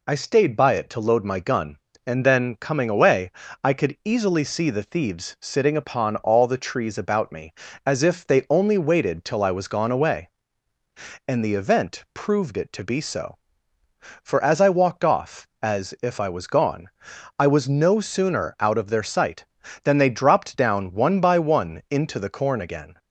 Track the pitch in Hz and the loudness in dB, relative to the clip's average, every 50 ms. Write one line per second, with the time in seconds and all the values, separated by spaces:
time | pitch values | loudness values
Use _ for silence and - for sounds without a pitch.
0 | _ - 147 139 - - - 226 208 139 110 104 135 135 110 85 78 _ - 120 | _ -4 -4 -4 -4 2 4 4 4 4 2 4 4 4 4 2 -2 _ -8 -4
1 | 107 113 113 117 98 101 95 92 87 - - 92 80 73 73 _ _ _ _ _ | 2 2 2 2 2 -2 -6 -4 -2 -2 -2 -2 -2 -6 -12 _ _ _ _ _
2 | _ 131 123 127 123 135 131 127 123 123 117 _ - - 156 147 127 113 101 107 | _ -4 -4 2 4 4 4 4 2 -2 -6 _ -8 -4 -4 -2 -2 0 2 4
3 | 160 196 139 95 90 87 _ - - - - _ - 135 139 - 156 135 143 _ | 4 4 4 2 -2 -8 _ -20 -20 -20 -12 _ -2 -2 0 0 -2 -2 -2 _
4 | _ 214 226 254 214 196 175 160 143 - - - 175 151 107 104 101 _ - 175 | _ -2 -2 0 0 0 0 0 -2 -2 -4 -2 -2 -2 -2 -2 -6 _ -6 -4
5 | 151 107 87 82 - - - _ - - - 143 127 147 151 151 - - - 127 | -4 -4 -6 -8 -12 -14 -16 _ -16 -4 -2 0 0 2 0 0 -6 -6 -4 -2
6 | 110 107 107 - - - 110 117 127 120 131 123 - - - 131 113 110 101 107 | -2 -2 -2 -2 0 2 4 4 4 2 0 -6 -6 -8 -6 -4 -4 -4 -4 -6
7 | 98 - 104 110 101 - - 80 80 - _ - - - - - _ 135 139 120 | -4 -2 -2 -2 -2 -4 -8 -14 -14 -16 _ -20 -20 -20 -20 -6 _ -2 0 2
8 | 143 175 175 175 - - 139 135 - _ 143 175 196 208 214 196 156 143 170 170 | 2 0 0 0 0 2 2 2 4 _ 2 2 2 2 0 0 2 2 2 2
9 | 117 92 82 82 _ - 127 107 101 95 92 95 98 - - 104 110 117 123 127 | 2 0 -4 -4 _ -6 -2 0 0 0 0 -2 -6 -4 -4 -2 -2 0 0 0
10 | 151 160 117 76 82 _ _ _ _ _ _ _ _ _ _ _ _ _ _ - | 0 0 0 -4 -8 _ _ _ _ _ _ _ _ _ _ _ _ _ _ -20
11 | - - - - _ - 131 120 110 107 101 98 98 139 226 220 110 87 - - | -20 -20 -20 -12 _ -4 -2 -2 0 0 -2 -2 0 2 2 0 0 -4 -10 -16
12 | - _ _ - - - 208 208 190 131 92 98 80 - - - 101 - - 160 | -20 _ _ -10 -4 -2 0 0 -2 -2 -4 -6 -8 -6 -10 -12 -6 -4 -4 -4
13 | 147 - - 82 - - - _ _ _ _ _ _ _ _ _ _ _ _ _ | -4 -6 -8 -8 -8 -10 -14 _ _ _ _ _ _ _ _ _ _ _ _ _
14 | - - - - _ - - 131 - 139 165 147 196 196 180 180 180 175 170 _ | -20 -20 -20 -20 _ -2 0 2 4 2 4 6 4 4 6 4 2 2 2 _
15 | - 160 120 73 80 - - - - _ _ _ - 110 104 101 95 - - _ | 0 2 2 0 -2 -10 -18 -20 -20 _ _ _ -4 -2 -2 -2 -4 -8 -8 _
16 | - 120 - - 104 95 87 90 - - - 147 156 98 - 95 92 - _ _ | -6 -6 -4 -4 -6 -4 -6 -8 -8 0 2 2 2 2 -4 -8 -16 -20 _ _
17 | - - - - - - _ - 143 143 143 151 123 131 139 143 156 175 208 220 | -20 -20 -20 -20 -20 -14 _ 2 2 4 4 4 2 0 0 2 4 4 2 2
18 | 196 - - - 190 190 165 110 87 78 - - 107 107 110 113 110 98 113 110 | -2 -4 -2 -2 0 0 0 -2 -4 -4 -4 -2 0 0 0 0 -2 -2 -2 -2
19 | 101 - - 185 123 87 82 - - _ _ _ _ - - - _ 151 143 143 | -2 -2 -2 -2 -2 -2 -4 -12 -20 _ _ _ _ -20 -20 -4 _ 2 4 4
20 | 139 135 113 - 131 139 170 196 - - - - 127 113 101 101 98 92 90 101 | 4 2 2 2 4 4 4 4 2 -6 -2 0 0 2 2 -2 -4 -6 -2 0
21 | 123 160 196 190 175 180 180 175 160 151 160 131 92 82 80 - _ _ 143 139 | 0 2 2 2 2 4 2 2 2 2 2 2 0 -2 -8 -14 _ _ -2 -2
22 | 156 147 - 117 95 98 - - 139 139 135 113 90 85 87 80 73 80 87 _ | -2 -2 -4 -6 -6 -6 -6 -4 -2 -2 -2 -4 -6 -8 -10 -12 -12 -16 -20 _
23 | _ _ | _ _